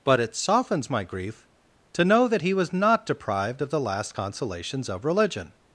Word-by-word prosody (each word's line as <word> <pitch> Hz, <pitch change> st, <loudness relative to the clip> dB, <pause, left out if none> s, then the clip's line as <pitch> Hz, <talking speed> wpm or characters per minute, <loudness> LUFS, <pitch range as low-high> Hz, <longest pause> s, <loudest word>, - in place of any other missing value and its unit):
But 130 Hz, -2 st, +5 dB
it 115 Hz, -1 st, -2 dB
softens 205 Hz, -, +1 dB
my 125 Hz, -6 st, -1 dB
grief 95 Hz, +4 st, -10 dB, 0.5 s
to 175 Hz, -, +3 dB
know 225 Hz, +6 st, +6 dB
that 225 Hz, -4 st, +1 dB
he 185 Hz, +2 st, +1 dB
was 185 Hz, -3 st, 0 dB
not 220 Hz, +4 st, +3 dB
deprived 110 Hz, +7 st, -3 dB
of 145 Hz, -, -3 dB
the 160 Hz, -2 st, 0 dB
last 105 Hz, -3 st, -4 dB
consolations 95 Hz, +6 st, -6 dB
of 100 Hz, +4 st, -7 dB
religion! 205 Hz, +7 st, 0 dB
140 Hz, 190 wpm, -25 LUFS, -, 0.5 s, know